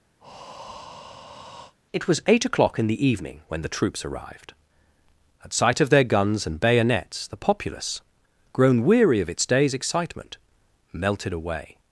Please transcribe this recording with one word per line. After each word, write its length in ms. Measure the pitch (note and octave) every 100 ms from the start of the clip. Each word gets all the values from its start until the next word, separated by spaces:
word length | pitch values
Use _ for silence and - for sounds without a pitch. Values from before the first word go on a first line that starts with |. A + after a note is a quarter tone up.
| _ _ - - - - - - - - - - - - - - - _ _
It 160 | F#3+ -
was 140 | D#3+ -
eight 180 | A#3
o'clock 340 | B3+ - A#2 -
in 100 | A2
the 180 | A2 C#3
evening 340 | G#2 C#2+ D2 _
when 140 | D#2+
the 120 | D2+
troops 300 | - G#2 -
arrived. 480 | D2+ C2 - - - _ _ _ _ _ _ _ _ _
At 120 | -
sight 260 | - A#2 C3
of 80 | C#3+
their 160 | C#3+
guns 420 | B2 G#2+ G2+ G#2+ F2+
and 140 | D#2
bayonets 680 | A#2 A#2+ A2+ G#2+ - - -
the 100 | -
populace, 640 | - G#3 - - - - _ _ _ _ _
grown 320 | - C3 A#2+
weary 380 | B2 A#3+ G#3 A2
of 80 | E2
its 160 | E2+ -
day's 260 | B2+ C#3+
excitement, 640 | C3 - E3+ E3+ - - - _ _ _ _ _
melted 400 | - F#2+ G#2 G2+
away. 460 | E2+ E2 D#2 D2+ _ _